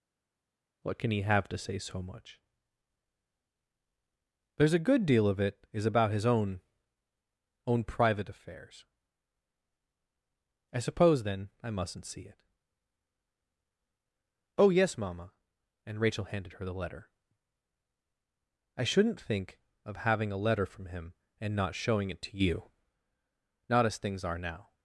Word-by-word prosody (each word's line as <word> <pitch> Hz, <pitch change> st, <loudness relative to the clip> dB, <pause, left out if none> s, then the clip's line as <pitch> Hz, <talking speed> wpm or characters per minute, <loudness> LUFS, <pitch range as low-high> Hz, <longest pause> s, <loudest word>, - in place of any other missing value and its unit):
"What -, -, -6 dB
can 120 Hz, -, -1 dB
he 105 Hz, -1 st, 0 dB
have 100 Hz, -2 st, +3 dB
to -, -, -6 dB
say -, -, -6 dB
so 95 Hz, -, -8 dB
much?" 95 Hz, -, -16 dB, 2.2 s
"There's 150 Hz, +3 st, +5 dB
a 175 Hz, +3 st, +2 dB
good 270 Hz, -6 st, +5 dB
deal 110 Hz, -, +5 dB
of 100 Hz, 0 st, -1 dB
it 100 Hz, 0 st, -2 dB
is 105 Hz, 0 st, -5 dB
about 110 Hz, -1 st, +4 dB
his 105 Hz, +1 st, -1 dB
own 105 Hz, -6 st, +2 dB, 1.0 s
own 120 Hz, -2 st, +1 dB
private 110 Hz, -3 st, +1 dB
affairs." -, -, -17 dB, 1.9 s
"I 125 Hz, -, -2 dB
suppose, 155 Hz, +1 st, +5 dB
then, 100 Hz, -1 st, -6 dB
I 115 Hz, -, -7 dB
mustn't 90 Hz, -4 st, -6 dB
see -, -, -10 dB
it." -, -, -23 dB, 2.2 s
"Oh 200 Hz, 0 st, +9 dB
yes, 185 Hz, -4 st, +4 dB
mamma!" 90 Hz, -4 st, -8 dB, 0.5 s
And 110 Hz, 0 st, -9 dB
Rachel 110 Hz, -2 st, +1 dB
handed 95 Hz, -2 st, -9 dB
her 95 Hz, -, -10 dB
the 95 Hz, 0 st, -7 dB
letter. 85 Hz, -, -9 dB, 1.7 s
"I 125 Hz, -, -2 dB
shouldn't 200 Hz, -, +3 dB
think 95 Hz, -6 st, -5 dB, 0.2 s
of 105 Hz, -1 st, -11 dB
having 110 Hz, -2 st, +1 dB
a 100 Hz, +1 st, -5 dB
letter 110 Hz, -4 st, +2 dB
from 95 Hz, +1 st, -16 dB
him 90 Hz, -1 st, -12 dB, 0.3 s
and 105 Hz, -1 st, -4 dB
not 95 Hz, -2 st, -1 dB
showing 105 Hz, -5 st, 0 dB
it 85 Hz, -2 st, -10 dB
to -, -, -10 dB
you; 95 Hz, -4 st, 0 dB, 1.0 s
not 120 Hz, 0 st, +5 dB
as 110 Hz, -, -2 dB
things 95 Hz, -2 st, -6 dB
are 85 Hz, 0 st, -4 dB
now." 85 Hz, -2 st, -9 dB
105 Hz, 140 wpm, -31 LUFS, 95-115 Hz, 2.2 s, Oh